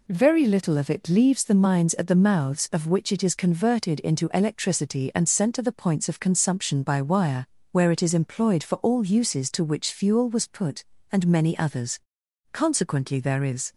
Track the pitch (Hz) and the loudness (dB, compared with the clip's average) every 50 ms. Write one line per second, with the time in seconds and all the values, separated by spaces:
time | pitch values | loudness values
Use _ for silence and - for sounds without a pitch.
0 | _ - - 170 240 294 330 330 294 220 196 196 - - 156 143 139 - 151 - | _ -6 -2 4 4 4 4 4 4 4 2 2 2 0 0 0 0 -2 -4 -4
1 | - 165 170 208 254 269 262 - - - 208 190 190 190 185 175 170 165 - - | 0 2 2 4 4 4 2 0 2 2 4 4 4 4 4 2 2 2 0 -2
2 | 175 - 180 180 190 208 202 165 139 135 139 - - - - 170 156 160 180 202 | 0 2 4 4 6 4 4 2 0 -2 -4 -6 -6 -4 -4 -4 -2 0 -2 -2
3 | - - 202 175 202 180 - - - 180 170 165 214 233 240 226 - 180 156 139 | 0 -2 -2 0 0 -2 -2 0 0 0 0 2 0 0 0 0 -2 -2 -4 -2
4 | - 165 160 151 170 156 - 185 202 226 - - - 190 170 - 151 143 - 139 | 0 -2 0 0 0 0 0 0 0 0 -2 -4 -4 -2 -2 -2 -4 -4 -4 -4
5 | 131 131 - 180 170 - - - 202 233 233 - 226 240 - - - 180 156 143 | -4 -2 -2 0 0 0 0 0 0 0 0 -2 -4 -4 -6 -2 -2 -2 -2 0
6 | - - 160 - - 185 185 - - 196 180 196 - - 147 139 135 - 143 139 | -2 -6 -8 -4 -2 0 0 0 0 -2 -2 -2 -2 -2 -2 -2 0 0 -2 -2
7 | 135 139 180 202 185 147 131 127 131 _ _ - - _ - 180 175 170 165 - | 0 0 0 0 0 0 -2 -4 -6 _ _ -20 -20 _ 0 2 4 4 2 2
8 | 185 165 175 165 156 - - - 226 226 190 156 - - 180 - - 226 247 247 | 0 0 2 0 0 -2 -2 -2 0 2 2 0 0 -4 -4 -2 0 0 0 0
9 | 220 175 202 233 240 - - 139 131 - - - 170 151 151 - - - - - | 0 0 0 0 0 0 -4 -4 -4 -4 -4 -4 -2 -2 -2 -4 -4 -8 -6 -2
10 | 202 202 214 233 247 240 220 233 - - - - 202 143 - - - _ - - | 0 2 2 2 0 0 -2 -4 -4 -4 -6 -6 -6 -6 -6 -8 -16 _ -20 -20
11 | _ _ - 196 175 175 170 165 156 160 170 - 165 147 - 127 120 127 - - | _ _ -2 0 2 4 2 4 2 0 0 0 -4 -4 -4 -6 -6 -6 -8 -12
12 | _ _ _ _ _ _ _ _ _ _ - - 302 330 294 - 180 - - 139 | _ _ _ _ _ _ _ _ _ _ -4 -2 -2 0 0 0 -2 -2 -2 -2
13 | 131 - 139 135 123 139 135 135 139 135 123 123 - - _ | -2 -2 -4 -4 -2 -2 -2 -2 -2 -2 -4 -6 -8 -10 _